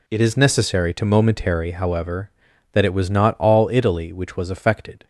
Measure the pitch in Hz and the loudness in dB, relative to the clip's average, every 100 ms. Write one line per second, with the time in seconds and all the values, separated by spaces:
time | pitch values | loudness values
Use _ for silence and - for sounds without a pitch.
0 | _ 110 113 123 139 - 107 95 85 - | _ 0 0 2 2 2 0 0 -2 -2
1 | 104 104 113 110 98 85 82 85 92 85 | 2 4 4 0 -2 -2 -4 -4 -4 -4
2 | 87 90 104 _ _ _ _ 107 98 95 | -6 -8 -10 _ _ _ _ 0 0 0
3 | 90 101 107 - 110 110 110 123 120 85 | -2 2 2 2 2 4 4 0 0 -2
4 | 82 87 90 - 87 87 113 107 - - | -6 -10 -10 -8 -8 -2 -2 -2 -8 -20